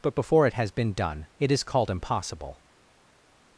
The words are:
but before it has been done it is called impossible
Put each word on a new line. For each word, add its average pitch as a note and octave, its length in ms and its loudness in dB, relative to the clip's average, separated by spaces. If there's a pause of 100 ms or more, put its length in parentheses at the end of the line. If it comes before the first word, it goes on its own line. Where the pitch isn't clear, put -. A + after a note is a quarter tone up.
but C#3+ 140 -2
before D3+ 320 4
it A2 60 2
has A2 180 -2
been A#2 220 -2
done D#2+ 340 -4 (120)
it C3+ 120 0
is C#3 140 2
called A#2 260 0
impossible D#2 720 -6 (960)